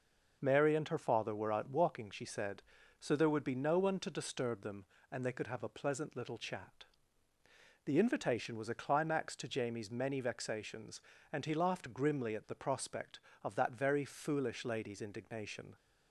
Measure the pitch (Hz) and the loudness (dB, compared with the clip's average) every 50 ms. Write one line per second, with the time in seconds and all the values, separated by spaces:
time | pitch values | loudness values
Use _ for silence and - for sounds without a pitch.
0 | _ _ _ _ _ _ _ _ - 131 135 143 151 151 151 156 147 - 165 143 | _ _ _ _ _ _ _ _ 2 4 6 8 8 6 4 4 0 0 -2 -2
1 | - - 123 110 107 110 107 104 107 107 107 107 120 135 131 151 175 156 - - | 2 4 4 4 4 2 0 0 2 2 2 0 0 0 2 4 4 4 2 -4
2 | 110 98 - - 120 - - - 107 101 101 - _ _ - - - - _ _ | -10 -10 -10 -10 -10 -8 -4 -4 -4 -4 -4 -8 _ _ -20 -20 -20 -20 _ _
3 | - - 156 143 160 156 151 151 123 143 127 127 139 151 165 185 190 196 196 180 | 0 0 4 6 6 6 6 4 2 0 -2 2 2 4 4 4 4 4 2 0
4 | - 185 143 160 - - - - 131 120 117 101 107 110 98 101 92 _ _ - | -4 -4 -4 -4 -6 -6 -2 0 0 0 0 -2 -4 -6 -6 -8 -12 _ _ -20
5 | - _ - 131 127 127 117 - 147 101 127 120 - 110 _ - - 143 139 127 | -14 _ -6 -2 -2 -2 -2 -2 -4 -4 -4 -4 -6 -8 _ -2 -2 -2 0 0
6 | 156 - - 131 117 - 120 110 - - 127 101 95 - _ _ - _ _ _ | -4 -6 -6 -8 -6 -6 -8 -8 -6 -6 -6 -6 -8 -12 _ _ -20 _ _ _
7 | _ _ _ _ _ _ _ _ _ - - - - - _ _ _ - 139 151 | _ _ _ _ _ _ _ _ _ -20 -20 -20 -20 -20 _ _ _ 4 6 6
8 | 214 247 311 - - 151 123 107 - - 120 110 110 113 117 - - - 139 147 | 6 6 2 2 2 2 2 2 0 -6 -6 -6 -4 -4 -4 -6 0 2 2 2
9 | 160 160 160 156 - - - - - 131 - 135 120 120 117 117 110 98 120 120 | 4 2 0 0 -2 -4 -10 -10 -10 -4 -2 0 0 0 -2 -4 -6 -6 -2 0
10 | 131 135 139 135 120 123 110 - - - 117 107 101 - - 113 107 113 113 - | 0 0 0 0 0 -2 -2 -2 -4 -4 -4 -4 -6 -8 -10 -10 -12 -14 -16 -16
11 | _ - - - - - - 147 127 151 156 156 175 185 185 - - 127 104 120 | _ -20 -20 -20 -14 -8 -6 -4 -2 -2 2 2 4 2 2 0 -6 -10 -2 2
12 | 135 151 147 143 120 110 107 104 - - 117 _ - 147 135 123 - - - 110 | 2 2 4 2 0 -2 -2 -4 -4 -8 -10 _ 0 0 0 0 -2 -6 -6 -6
13 | - _ - - _ - - - - 131 - - 127 - 127 110 139 135 143 147 | -6 _ -12 -20 _ -20 -20 -8 -8 -4 0 2 0 0 2 2 2 4 4 2
14 | 139 - - - - - 147 143 131 117 104 - - 123 113 110 104 104 101 - | 0 -2 -8 -8 -2 0 0 2 0 0 -2 -2 -2 -2 -2 -2 -2 -4 -6 -8
15 | 117 104 98 110 98 - 120 113 104 - - - - 95 101 _ _ _ _ _ | -8 -8 -8 -12 -10 -8 -8 -8 -6 -8 -10 -10 -12 -14 -16 _ _ _ _ _
16 | _ _ | _ _